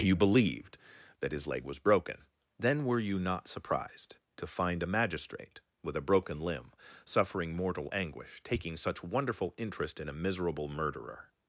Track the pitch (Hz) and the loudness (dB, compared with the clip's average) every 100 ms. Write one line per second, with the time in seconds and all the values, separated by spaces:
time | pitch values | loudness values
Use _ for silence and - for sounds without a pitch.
0 | 92 92 101 120 101 55 - - - - | 6 6 8 8 4 0 -12 -20 -20 -20
1 | - _ 69 73 71 65 65 71 101 98 | -20 _ -4 -2 -4 -4 -6 0 6 6
2 | - - - _ _ - 120 147 135 120 | 4 -12 -16 _ _ 0 2 2 2 2
3 | 104 98 92 92 - 101 - 69 - - | 2 0 0 -2 -4 -10 -2 -2 -2 -10
4 | - - _ - - - 90 87 85 104 | -12 -12 _ -10 -8 0 0 0 0 0
5 | 113 82 - - - - _ _ 78 73 | 0 0 -4 -8 -12 -18 _ _ -4 -4
6 | 71 98 - 76 82 71 62 _ - - | 4 4 4 -4 -2 -4 -8 _ -20 -14
7 | - 113 98 95 85 85 92 87 71 98 | 2 2 2 0 -2 0 0 -2 -2 -2
8 | 85 62 64 - - - 85 80 92 82 | -4 -6 -14 -14 -4 -4 -2 -4 -4 -4
9 | 87 117 135 113 90 - 110 - 76 - | -2 -2 0 -2 -4 -2 -6 -4 -4 -4
10 | 73 73 92 92 87 73 73 73 76 64 | -8 -2 -2 0 0 -2 -4 -2 -2 -4
11 | 58 58 - _ | -10 -14 -18 _